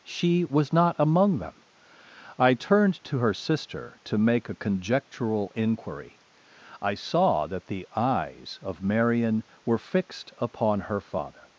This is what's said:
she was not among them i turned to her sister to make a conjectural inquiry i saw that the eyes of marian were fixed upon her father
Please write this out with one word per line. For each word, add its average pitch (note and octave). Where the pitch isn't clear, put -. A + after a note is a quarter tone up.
she F3
was C#3+
not E3+
among E3
them D#2
i B2+
turned G3+
to C#3
her A#2
sister -
to A2+
make A#2
a G2+
conjectural G#2+
inquiry G#2+
i G2+
saw A2
that F2+
the F#2+
eyes G#2
of F#2
marian A2+
were A#2
fixed -
upon G#2+
her G2+
father -